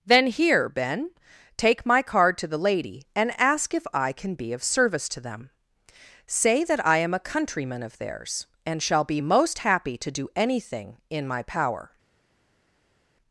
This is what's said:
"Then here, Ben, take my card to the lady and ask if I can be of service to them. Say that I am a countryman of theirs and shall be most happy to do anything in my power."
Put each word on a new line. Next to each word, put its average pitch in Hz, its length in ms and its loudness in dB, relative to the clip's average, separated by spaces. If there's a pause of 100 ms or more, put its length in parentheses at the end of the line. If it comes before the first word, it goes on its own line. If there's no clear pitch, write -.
"Then 254 220 6
here, 247 400 2
Ben, 147 440 -4 (460)
take 233 280 2
my 247 160 4
card 180 380 2
to 175 80 -6
the 156 100 -4
lady 160 480 -2 (100)
and 226 240 0
ask 285 340 0
if 330 200 -2
I 135 180 0
can 185 240 -6
be 117 180 -6
of 123 100 -6
service 214 460 2
to - 120 -6
them. 120 300 -12 (760)
Say 240 380 2
that 311 220 0
I 160 120 6
am 170 160 2
a 185 60 -2
countryman 135 640 -4
of 110 140 -12
theirs - 500 -8 (180)
and 160 160 -4
shall 151 220 2
be 147 180 -2
most 196 420 2
happy 175 360 0
to - 140 -8
do 139 260 -6
anything 175 640 -4 (120)
in 147 160 -6
my 127 160 -4
power." 131 500 -4 (1400)